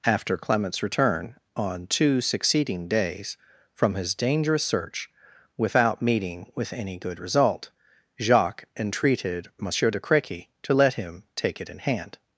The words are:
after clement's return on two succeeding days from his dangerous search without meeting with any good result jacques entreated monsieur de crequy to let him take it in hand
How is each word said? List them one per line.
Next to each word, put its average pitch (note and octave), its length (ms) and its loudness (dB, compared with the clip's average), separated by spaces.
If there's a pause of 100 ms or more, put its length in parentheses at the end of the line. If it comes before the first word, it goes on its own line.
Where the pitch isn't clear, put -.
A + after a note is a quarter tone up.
after G2+ 320 0
clement's G2+ 460 -2
return G2 540 0 (200)
on F2+ 300 -4
two C#3 360 2
succeeding G#2 680 -2
days F#2+ 500 -2 (340)
from G#2 220 2
his F#2 220 -4
dangerous D3+ 480 0
search - 480 -4 (460)
without A#2 440 2
meeting G2 540 -2
with - 180 -4
any F#2+ 240 -6
good F2+ 220 -6
result G2+ 500 2 (500)
jacques G#2+ 460 4 (100)
entreated G2+ 760 0 (100)
monsieur G#2+ 320 0
de G2+ 80 -4
crequy F#2 500 0 (140)
to - 100 0
let C3+ 220 6
him F2 320 -8 (100)
take - 240 -4
it E2 100 -10
in E2+ 100 -14
hand G2 380 -4 (220)